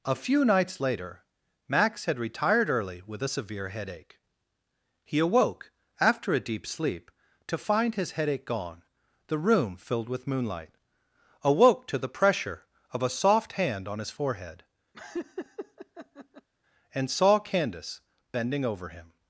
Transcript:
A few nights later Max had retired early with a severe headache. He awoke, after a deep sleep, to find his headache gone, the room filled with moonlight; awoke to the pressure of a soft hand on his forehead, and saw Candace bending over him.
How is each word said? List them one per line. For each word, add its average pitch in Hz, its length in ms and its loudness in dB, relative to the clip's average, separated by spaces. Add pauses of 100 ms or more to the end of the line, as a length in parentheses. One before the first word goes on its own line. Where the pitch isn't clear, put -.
A 135 120 0
few 277 280 2
nights 190 360 2
later 98 460 -4 (420)
Max 196 380 0
had 151 120 0
retired 156 540 0
early 95 340 -2
with 104 160 -8
a 135 80 -2
severe 101 400 -6
headache. 95 540 -12 (800)
He - 160 -2
awoke, 170 520 2 (280)
after 208 340 2
a 139 60 2
deep 110 260 -4
sleep, 127 460 -6 (360)
to 165 100 -4
find 226 380 0
his 190 180 -4
headache 147 320 -2
gone, 87 380 -6 (440)
the 156 100 -2
room 151 380 2
filled 117 320 -4
with 123 200 -6
moonlight; 113 440 -4 (720)
awoke 175 460 6
to 131 100 -2
the 120 160 -6
pressure 185 500 2 (260)
of 120 120 -4
a 127 100 -2
soft 214 400 2
hand 104 360 -2
on 104 100 -6
his 107 100 -8
forehead, 98 540 -6 (2250)
and 135 160 -2
saw 202 300 6
Candace 139 640 -4 (320)
bending 127 320 -2
over 92 240 -4
him. 82 240 -16 (160)